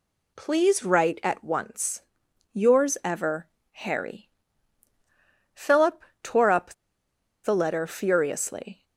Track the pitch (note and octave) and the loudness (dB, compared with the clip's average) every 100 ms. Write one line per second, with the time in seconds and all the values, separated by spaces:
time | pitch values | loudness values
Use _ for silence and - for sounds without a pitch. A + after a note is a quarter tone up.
0 | _ _ _ - - D#4+ F4+ G4 G3+ F3 | _ _ _ -16 -4 2 2 2 2 2
1 | E3 E3+ F#3 - D#3+ D#3 - - - - | 2 -2 -6 -6 -4 -6 -6 -10 -10 -10
2 | _ _ _ _ _ G3 A3+ B3+ C#4 C#4 | _ _ _ _ _ 0 4 4 2 -4
3 | F3 F3 D#3+ D#3 - _ _ - - B2+ | -6 -4 -4 -6 -12 _ _ -14 -6 -6
4 | F2 - _ _ _ _ _ _ _ _ | -6 -14 _ _ _ _ _ _ _ _
5 | _ _ _ _ _ - - C#4+ D#4+ D#4+ | _ _ _ _ _ -16 2 4 4 0
6 | _ _ - A#3 A3+ F3+ - - _ _ | _ _ -2 2 4 2 -2 -20 _ _
7 | _ _ _ _ - G3+ D#3+ D#3+ E3 - | _ _ _ _ -2 0 0 -2 -6 -6
8 | G3 F3 D3 - - - - F#3+ _ | 0 2 0 -4 -8 -10 -16 -20 _